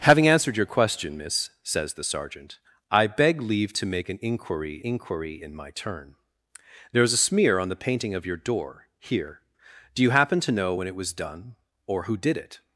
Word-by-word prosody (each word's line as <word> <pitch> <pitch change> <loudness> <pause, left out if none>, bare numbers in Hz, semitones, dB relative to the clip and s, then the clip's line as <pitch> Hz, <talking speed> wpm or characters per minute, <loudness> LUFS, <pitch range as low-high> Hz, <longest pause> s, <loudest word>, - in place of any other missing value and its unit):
"Having 155 +2 +9
answered 155 -6 +5
your 105 - +3
question, 75 - 0
miss," 75 0 -2
says - - -2
the - - -13
Sergeant, - - -6 0.3
"I 105 +1 +6
beg 150 +10 +3
leave 105 -4 -1
to 110 - -1
make 90 -2 -4
an 95 - -6
inquiry 80 -10 -5
inquiry 80 -10 -6
in 75 0 -14
my 75 -2 -13
turn. 70 0 -10 0.8
There 120 - +5
is 120 0 +5
a - - +3
smear 195 - +5
on 95 0 -3
the 95 - -6
painting 125 -6 -3
of 90 -1 -6
your 90 -1 -4
door, 80 - -6
here. - - -5 0.5
Do 130 - -1
you 125 - +6
happen 145 +7 +5
to 150 - 0
know 95 -5 0
when 90 +1 -4
it 95 - -8
was 90 -2 -4
done? 90 +8 -11 0.3
or 100 - -4
who 115 -2 -3
did 95 - 0
it?" - - -15
105 Hz, 200 wpm, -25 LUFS, 90-125 Hz, 0.8 s, Having